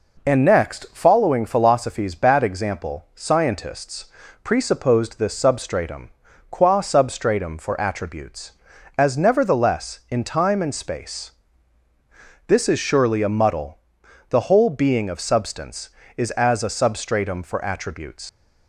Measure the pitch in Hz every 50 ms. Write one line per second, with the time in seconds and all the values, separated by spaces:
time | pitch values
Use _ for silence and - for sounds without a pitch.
0 | _ _ _ - _ 143 143 135 131 170 214 165 107 - - - - - _ -
1 | - 165 196 240 226 170 139 120 110 - - 123 113 117 120 120 - 113 - -
2 | 104 95 85 - - 127 135 143 120 101 92 90 110 104 98 - - 78 71 71
3 | _ _ _ - - - 156 160 165 135 104 - - 73 - - - - - -
4 | - _ _ - - - - _ _ - 226 254 - - 180 - - 135 120 113
5 | 113 110 - - 110 98 - - - 131 127 117 - - - 92 85 78 78 67
6 | 62 - _ _ _ _ _ _ _ _ - - 180 180 196 202 185 - - 143
7 | 135 123 - - - 120 107 101 90 80 80 82 - - 101 - 104 98 - -
8 | 95 82 85 78 67 - - - - - _ _ _ _ - - - - _ -
9 | 143 143 123 139 170 220 254 294 269 196 156 120 117 110 87 76 - - - -
10 | _ _ 123 120 113 - - 160 175 190 208 202 175 147 - - - - 85 73
11 | - - - - - - _ _ _ _ _ _ _ _ _ _ _ _ _ _
12 | _ _ _ - - - - _ _ - - 240 - - 165 - - - - 139
13 | 127 117 113 107 104 101 107 107 110 107 92 80 73 69 - _ _ _ _ _
14 | _ - - - _ _ - 123 - - 185 208 233 226 147 - 143 139 131 117
15 | 104 95 87 - - - 127 113 - - - - 73 62 - - - - _ _
16 | - - _ - 120 110 - - 120 120 120 107 117 101 - - 131 117 110 -
17 | - - 117 104 101 95 92 90 87 - - - - 101 92 - - 98 78 -
18 | 78 67 - - - - _ _ _ _ _ _ _